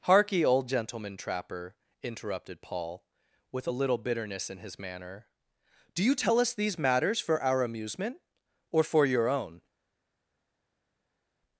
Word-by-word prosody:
"Harkee, 190 -2 +6
old 130 -1 +4
gentleman 115 -5 -3
trapper," 90 -1 -6 0.3
interrupted - - -7
Paul, 85 0 -7 0.5
with 130 0 -6
a 125 - -1
little 130 -3 +2
bitterness 110 -5 -3
in 95 - -10
his 90 - -12
manner; 90 +2 -10 0.7
"do 175 - 0
you 265 +6 +5
tell 235 -3 +3
us 245 0 +3
these 210 -4 -1
matters 135 - +3
for 160 -1 +2
our 130 -1 +2
amusement, 120 - -4 0.5
or 160 -1 +5
for 155 -1 +5
your 125 -3 +3
own? 90 -11 -3
125 Hz, 135 wpm, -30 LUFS, 100-165 Hz, 0.7 s, Harkee